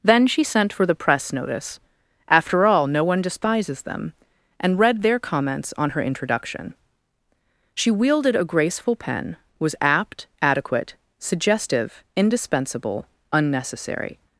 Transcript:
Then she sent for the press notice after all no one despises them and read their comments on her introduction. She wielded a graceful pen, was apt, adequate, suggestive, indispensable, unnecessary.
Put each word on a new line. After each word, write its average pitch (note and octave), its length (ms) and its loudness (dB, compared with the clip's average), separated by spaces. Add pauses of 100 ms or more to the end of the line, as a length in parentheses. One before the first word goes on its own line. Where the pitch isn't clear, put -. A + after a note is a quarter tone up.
Then A#3 240 6
she D4+ 160 0
sent G#3 300 0
for - 140 0
the E3+ 100 2
press - 380 0
notice C3+ 460 -6 (500)
after F3+ 380 4
all E3+ 200 4
no D3 160 0
one F3+ 180 0
despises F#3+ 640 -2
them - 300 -8 (480)
and F#3 180 2
read A3+ 240 4
their A#3 160 2
comments C#3 580 -4
on D3 140 0
her D3 120 -2
introduction. - 720 -4 (1000)
She - 180 0
wielded C4 440 2
a F#3 80 2
graceful E3+ 520 0
pen, A#2+ 420 -8 (220)
was D#3 200 -2
apt, D3 480 0 (140)
adequate, C#3 540 0 (240)
suggestive, E3+ 840 -2 (120)
indispensable, C3+ 920 -2 (260)
unnecessary. - 880 -2 (200)